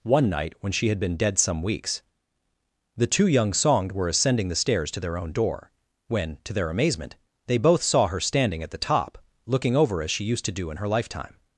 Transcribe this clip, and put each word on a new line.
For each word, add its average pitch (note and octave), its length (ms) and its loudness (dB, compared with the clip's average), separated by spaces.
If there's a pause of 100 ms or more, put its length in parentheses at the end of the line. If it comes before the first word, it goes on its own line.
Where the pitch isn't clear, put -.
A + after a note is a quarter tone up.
One B2 280 4
night, D#2 300 -4
when G2+ 100 -4
she A#2 160 0
had G#2+ 120 0
been F2+ 160 -2
dead G2+ 220 0
some E2 240 0
weeks, F#2+ 400 -6 (960)
the A2+ 80 2
two G3 220 2
young A2+ 260 4
songed G#2 380 2
were F#2+ 160 -2
ascending A2 400 2
the F2 80 -2
stairs E2+ 360 0
to - 80 -8
their F2 180 -4
own E2+ 160 -6
door, G2 400 -2 (360)
when, E2 380 -2
to - 80 -10
their F#2 160 0
amazement, E2+ 480 -2 (300)
they B2 100 2
both D#3 260 4
saw A#2+ 240 4
her F2+ 140 -2
standing G2+ 420 0
at D#2+ 80 -10
the - 60 -10
top, - 440 -2 (240)
looking B2 300 0
over A2+ 260 2
as D#2 100 -4
she - 120 -4
used A2 220 -2
to G#2 80 -2
do E2+ 180 -6
in D2+ 60 -8
her G2+ 100 -6
lifetime. G#2 480 -4 (240)